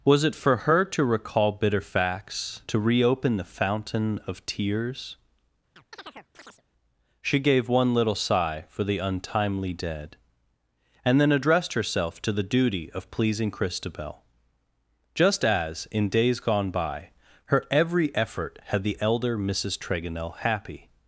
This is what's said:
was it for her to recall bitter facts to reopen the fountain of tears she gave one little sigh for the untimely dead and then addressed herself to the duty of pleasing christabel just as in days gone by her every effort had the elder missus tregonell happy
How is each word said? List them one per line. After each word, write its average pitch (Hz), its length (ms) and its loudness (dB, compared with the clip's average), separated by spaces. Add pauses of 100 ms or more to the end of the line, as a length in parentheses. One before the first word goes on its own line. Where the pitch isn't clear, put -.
was 143 200 6
it 156 100 0
for 131 240 2
her 160 300 2
to 170 180 -2
recall 107 500 2
bitter 101 280 0
facts - 880 -4
to 113 100 0
reopen 120 580 2
the 90 80 -4
fountain 107 840 -2
of - 180 -10
tears 110 720 -6 (2000)
she - 160 0
gave 135 280 4
one 123 280 4
little 110 200 2
sigh 85 540 0
for - 160 -4
the 101 140 0
untimely 95 760 -2
dead 78 460 -8 (880)
and 127 120 6
then 147 140 6
addressed 156 400 2
herself 95 500 -2
to 110 100 0
the 104 100 0
duty 101 500 0
of - 180 -10
pleasing 110 400 0
christabel 85 720 -6 (920)
just 180 300 2
as 85 460 -2
in 104 180 0
days 117 300 2
gone 101 320 0
by 80 400 -6 (360)
her - 260 2
every 165 420 2
effort 90 520 -4
had 98 180 -2
the 104 160 -2
elder 117 360 0
missus 101 400 -4
tregonell 82 600 -6
happy 104 540 -6 (180)